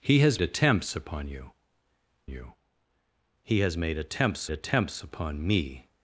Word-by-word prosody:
"He 140 +1 +6
has 145 -4 +5
attempts 110 - +3
upon 75 -1 -8
you 65 -2 -13 0.8
you; 60 -2 -14 0.9
he 110 -3 +2
has 90 -4 +1
made 80 -2 -2
attempts 75 - -1
attempts - - -1
upon 75 0 -8
me. 70 -10 -1
80 Hz, 130 wpm, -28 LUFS, 70-105 Hz, 0.9 s, He